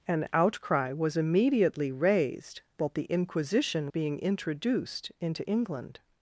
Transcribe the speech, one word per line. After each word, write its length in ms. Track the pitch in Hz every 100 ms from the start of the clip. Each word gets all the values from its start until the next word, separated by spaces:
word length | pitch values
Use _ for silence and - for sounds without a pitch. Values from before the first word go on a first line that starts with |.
| -
An 200 | 165 -
outcry 600 | 165 165 - - 147 131
was 220 | 151 160
immediately 760 | 160 160 175 254 262 175 - 143
raised 680 | 131 175 202 135 - - - _ -
that 180 | 151
the 80 | -
Inquisition 880 | - 175 180 170 143 220 294 165 143
being 320 | 160 151 147
introduced 960 | 185 196 - 151 240 226 143 - - -
into 260 | 165 160 -
England. 540 | 220 220 139 - - _ _